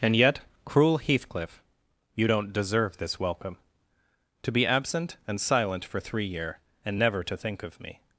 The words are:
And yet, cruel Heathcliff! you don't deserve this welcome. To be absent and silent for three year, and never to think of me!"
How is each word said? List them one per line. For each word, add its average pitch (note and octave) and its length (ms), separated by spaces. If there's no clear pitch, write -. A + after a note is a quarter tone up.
And A2+ 140
yet, B2+ 260
cruel D#3 320
Heathcliff! - 640
you A2 120
don't G#2 280
deserve G#2 440
this - 220
welcome. F2+ 380
To A#2+ 80
be A#2+ 140
absent C#3 600
and G#2 140
silent G2+ 420
for - 160
three G#2 280
year, E2 340
and G2+ 160
never G#2 240
to F#2 140
think G#2 260
of E2 160
me!" - 220